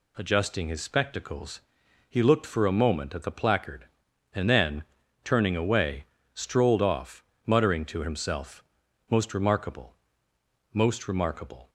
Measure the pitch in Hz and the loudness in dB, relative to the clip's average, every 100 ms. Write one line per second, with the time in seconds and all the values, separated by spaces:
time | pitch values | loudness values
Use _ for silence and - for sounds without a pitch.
0 | _ - 98 101 101 - 82 80 - 139 | _ -12 2 2 2 -6 -6 -6 -4 -4
1 | 135 95 - 71 78 - _ _ _ _ | -2 -8 -10 -12 -12 -16 _ _ _ _
2 | _ 123 117 151 - 113 101 98 120 82 | _ 2 4 4 0 0 2 4 2 2
3 | 71 87 - - 113 98 - 67 - _ | -4 -8 -8 -2 0 0 -2 -16 -20 _
4 | _ _ _ 98 95 123 80 73 - _ | _ _ _ -4 2 2 2 -4 -12 _
5 | _ _ - 123 101 87 85 110 76 69 | _ _ -2 2 2 0 0 0 0 -4
6 | - _ _ - - 123 123 107 101 71 | -16 _ _ -14 -2 2 4 4 2 -2
7 | 69 - _ _ - 113 107 82 78 82 | -8 -20 _ _ 2 4 4 0 -4 -6
8 | 76 76 - 76 71 - _ _ _ _ | -6 -6 -4 -6 -8 -18 _ _ _ _
9 | _ 113 110 98 101 104 - 67 65 _ | _ 0 0 -2 2 0 -2 -12 -18 _
10 | _ _ _ _ _ _ _ 104 113 113 | _ _ _ _ _ _ _ 2 2 0
11 | - 92 85 - 82 - - | -6 -2 -2 -4 -14 -16 -20